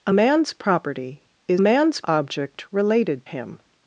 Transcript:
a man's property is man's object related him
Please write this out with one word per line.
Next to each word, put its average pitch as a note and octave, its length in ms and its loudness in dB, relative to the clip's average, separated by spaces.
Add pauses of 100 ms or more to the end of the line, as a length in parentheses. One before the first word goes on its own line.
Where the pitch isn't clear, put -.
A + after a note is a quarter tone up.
a G3 60 2
man's C4+ 420 2
property C#3+ 640 -4 (260)
is F#3 160 2
man's C4+ 440 2
object D3 720 -4
related G3+ 520 0
him B2+ 360 -12 (280)